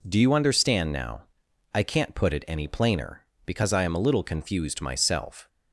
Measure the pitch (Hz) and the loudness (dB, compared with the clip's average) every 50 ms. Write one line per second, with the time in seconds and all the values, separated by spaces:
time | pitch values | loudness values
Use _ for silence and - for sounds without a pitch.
0 | - 98 87 107 120 127 143 151 147 143 127 - - 139 120 95 82 78 71 67 | -6 0 4 4 6 6 4 4 4 2 4 4 4 4 4 2 0 0 -2 -4
1 | 62 58 55 53 - _ _ _ _ _ _ _ _ _ - 104 104 - - 156 | -6 -8 -10 -12 -14 _ _ _ _ _ _ _ _ _ 0 0 0 2 0 -2
2 | 147 - - - 107 87 78 71 - - 82 78 73 73 - - 117 117 104 78 | -2 -2 -2 0 0 0 0 -2 -4 -6 -6 -6 -4 -6 -2 0 2 2 2 0
3 | 60 50 - - _ _ _ _ _ - 90 - 110 95 101 95 92 85 85 85 | -4 -8 -12 -18 _ _ _ _ _ -10 -4 -2 0 0 2 0 2 0 0 2
4 | 104 139 143 104 87 - 85 78 - - 98 90 80 71 - - 78 64 65 - | 2 2 2 2 0 -2 -6 -6 -4 -4 -4 -4 -2 -4 -6 -6 -6 -6 -2 0
5 | - - 90 76 71 - - - - _ _ _ _ _ | 0 0 0 -2 -4 -8 -16 -20 -20 _ _ _ _ _